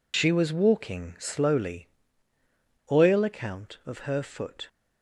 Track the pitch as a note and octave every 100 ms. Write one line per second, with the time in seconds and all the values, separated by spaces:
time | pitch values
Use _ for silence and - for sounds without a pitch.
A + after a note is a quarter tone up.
0 | _ - D#3 E3+ D#3+ D#3+ G#3 A3 - F#2
1 | F2 F2 - - C#3+ D3 F#2 F2 _ _
2 | _ _ _ _ _ _ _ _ _ C#3+
3 | F3 G3+ G#3 - A#2 F#2+ G#2 - - B2
4 | - C#3 C#3 - G#2 - - _ _ _